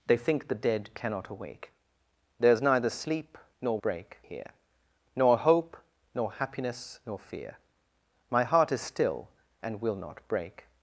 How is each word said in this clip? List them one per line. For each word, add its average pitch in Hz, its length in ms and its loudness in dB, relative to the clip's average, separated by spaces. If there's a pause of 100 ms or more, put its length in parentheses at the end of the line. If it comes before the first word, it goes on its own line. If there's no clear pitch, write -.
They 120 100 6
think 143 300 -2
the 131 80 -2
dead 110 400 -2
cannot 104 340 -6
awake, 95 420 -14 (680)
There's 120 220 6
neither 127 280 2
sleep - 480 -6 (240)
nor 117 200 -2
break 95 460 -6
here, - 240 -12 (640)
Nor 123 220 6
hope, 165 400 2 (360)
nor 110 200 -4
happiness, - 720 -6
nor 104 120 -8
fear, - 400 -14 (720)
My 123 140 2
heart 156 280 4
is 127 100 -2
still 82 480 -2 (320)
and 107 180 -8
will 110 160 -2
not 82 320 -12
break. 92 380 -6 (160)